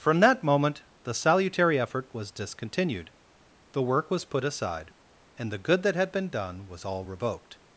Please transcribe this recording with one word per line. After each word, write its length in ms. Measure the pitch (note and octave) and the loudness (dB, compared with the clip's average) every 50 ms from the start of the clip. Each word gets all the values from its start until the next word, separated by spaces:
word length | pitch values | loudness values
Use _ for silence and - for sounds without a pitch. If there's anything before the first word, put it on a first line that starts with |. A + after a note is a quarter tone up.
From 180 | - D#3 D#3+ E3+ | 4 4 6 6
that 220 | G3+ B3 C4 - - | 6 6 6 4 2
moment 380 | D3 C#3+ C#3+ C#3+ D3 D3 - - _ _ _ _ | 2 4 4 4 0 -2 -4 -16 _ _ _ _
the 100 | B2 A2+ | -6 -6
salutary 680 | - - D#3+ E3 F#3+ F#3+ F#3 F#3 - F3 E3+ D#3 C3 | 2 4 4 4 4 2 0 2 2 4 4 4 2
effort 320 | A#2+ - - C3 C3 - | 0 0 -2 -6 -6 -6
was 200 | - A#2 G#2+ - | -10 -10 -10 -8
discontinued, 800 | _ - G#2 - - - - A2 - - F#3 E3+ A#2 F2+ E2 - _ _ _ _ _ _ _ _ _ _ _ _ | _ -8 -8 -8 -8 -10 -10 -4 -2 -2 0 0 -2 -4 -8 -12 _ _ _ _ _ _ _ _ _ _ _ _
the 120 | - C#3+ B2+ | -2 -2 0
work 260 | B2 B2+ D3 D#3 - | 2 2 2 2 0
was 160 | F#3 F3 - | -4 -4 -4
put 180 | _ - C3+ B2 | _ -4 -2 -2
aside, 520 | C#3+ - - A2+ F#2 E2 D#2+ D#2+ - - _ _ _ _ _ _ _ _ | -2 -4 -4 -6 -6 -6 -6 -10 -14 -20 _ _ _ _ _ _ _ _
and 160 | - A#2+ A2 | -8 -8 -6
the 60 | G#2 | -6
good 260 | G2+ G2 - F3 F#3 F#3+ | -6 2 2 2 4 2
that 120 | G#3 F3 | 0 2
had 180 | F3 F#3+ F#3 - | 0 -2 -2 -2
been 160 | G3 F#3+ F3+ | -4 -4 -2
done 380 | C#3 A2+ G2 F#2 F2+ F#2 G2+ | -4 -4 -6 -6 -8 -12 -12
was 180 | F#2+ F2+ E2+ - | -14 -14 -10 -6
all 180 | G2 F#2+ F#2+ | -6 -4 -4
revoked. 560 | F#2 F#2 F#2+ F2+ A#2+ A#2 G2 - - _ - - _ _ _ | -6 -8 -8 -4 -4 -4 -4 -6 -12 _ -20 -20 _ _ _